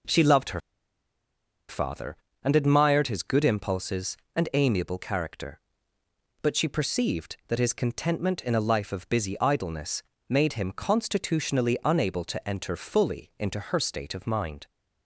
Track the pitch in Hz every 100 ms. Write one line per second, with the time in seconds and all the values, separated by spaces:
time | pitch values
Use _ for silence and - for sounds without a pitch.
0 | - - 147 143 - 87 _ _ _ _
1 | _ _ _ _ _ _ - - 67 69
2 | 58 76 _ _ 139 147 139 147 147 143
3 | 143 101 - 139 143 107 - 95 - 95
4 | 92 - _ - 170 143 139 98 85 92
5 | - 98 80 - 69 71 _ _ _ _
6 | _ _ _ _ 151 - 156 - 143 -
7 | 240 87 - - _ 120 120 - 123 -
8 | 170 170 180 185 123 117 107 110 104 95
9 | - 117 101 95 135 143 87 80 76 -
10 | _ _ _ 131 151 110 92 - - 226
11 | - 196 - 160 - 135 120 120 - 165
12 | 101 87 85 - - 98 - 87 - 214
13 | 160 - - _ 104 104 - 170 - -
14 | 71 92 113 110 85 73 - _ _ _